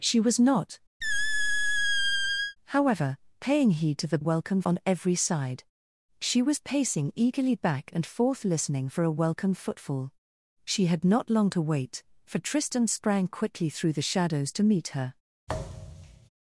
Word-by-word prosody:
She 235 - +4
was 235 +1 +3
not, 265 +3 +3 1.9
however, 230 - +1 0.2
paying 275 -4 +3
heed 155 -3 0
to 170 - -3
the 165 - +1
welcome 165 +5 0
on 175 +2 +1
every 185 -1 +1
side. 140 -8 -1 0.6
She 245 0 +2
was 295 +2 +1
pacing 225 - -1
eagerly 250 +2 +1
back 160 - -3
and 165 -2 -2
forth 245 - -1
listening 145 -7 -1
for 170 +5 -1
a 165 - +2
welcome 165 +4 0
footfall. 135 -6 -7 0.5
She 195 -5 +1
had 175 0 0
not 230 +5 +3
long 215 -4 +3
to 175 - 0
wait, 150 -5 -3 0.2
for 205 - -4
Tristan 250 - 0
sprang 200 -3 +1
quickly 195 -4 -4
through 160 +3 -1
the 150 - -3
shadows 150 -2 0
to 205 - 0
meet 205 -7 +3
her. 130 -3 -6
180 Hz, 145 wpm, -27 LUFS, 155-230 Hz, 1.9 s, She